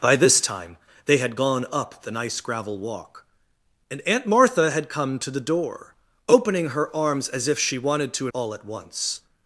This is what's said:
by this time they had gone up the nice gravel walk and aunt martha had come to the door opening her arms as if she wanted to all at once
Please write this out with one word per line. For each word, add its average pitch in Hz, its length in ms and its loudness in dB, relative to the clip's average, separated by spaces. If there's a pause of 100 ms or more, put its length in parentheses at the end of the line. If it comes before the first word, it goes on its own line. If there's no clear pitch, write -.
by 123 140 6
this 131 260 6
time 87 360 -8 (280)
they 147 120 6
had 123 200 -2
gone 131 380 0
up - 300 -6
the 113 80 -10
nice 113 280 -6
gravel 107 380 -6
walk 95 480 -10 (680)
and 143 160 -10
aunt 233 200 0
martha 214 440 4
had 151 180 -4
come 135 300 -4
to - 120 -6
the 135 100 -4
door 151 520 -4 (360)
opening 196 400 4
her 147 260 -4
arms 147 320 -2
as 127 220 -4
if 147 100 0
she - 180 -2
wanted 143 360 -2
to 131 200 -4
all 120 180 -4
at 104 140 -12
once 101 540 -8 (260)